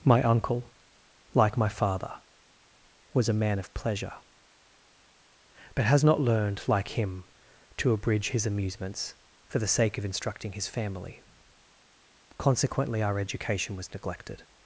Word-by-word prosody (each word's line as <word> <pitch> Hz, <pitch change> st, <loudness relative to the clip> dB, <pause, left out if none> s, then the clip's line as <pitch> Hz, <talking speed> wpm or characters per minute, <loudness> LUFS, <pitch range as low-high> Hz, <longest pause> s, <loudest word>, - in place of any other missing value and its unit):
My 125 Hz, -1 st, +7 dB
uncle, 120 Hz, +1 st, +2 dB, 0.6 s
like 105 Hz, +3 st, +5 dB
my 110 Hz, -3 st, +3 dB
father, 100 Hz, -2 st, -2 dB, 0.9 s
was 120 Hz, -2 st, +3 dB
a -, -, +3 dB
man 105 Hz, -2 st, +1 dB
of 95 Hz, -, -10 dB
pleasure, 110 Hz, -4 st, -3 dB, 1.6 s
but -, -, +2 dB
has 145 Hz, +1 st, +6 dB
not 155 Hz, 0 st, +7 dB
learned, 110 Hz, -7 st, +1 dB
like 100 Hz, -6 st, +2 dB
him, 95 Hz, -5 st, -4 dB, 0.5 s
to 125 Hz, -, +3 dB
abridge 105 Hz, -1 st, +1 dB
his 120 Hz, -3 st, 0 dB
amusements 100 Hz, -1 st, -4 dB, 0.3 s
for -, -, -1 dB
the 110 Hz, -, -2 dB
sake 110 Hz, 0 st, +3 dB
of 105 Hz, -, -5 dB
instructing 100 Hz, +2 st, -5 dB
his 100 Hz, -1 st, -3 dB
family, 100 Hz, -6 st, -7 dB, 1.2 s
consequently 130 Hz, -3 st, +1 dB
our 100 Hz, -1 st, 0 dB
education 100 Hz, 0 st, -3 dB
was 90 Hz, -1 st, -10 dB
neglected. -, -, -9 dB
105 Hz, 130 wpm, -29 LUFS, 100-115 Hz, 1.6 s, My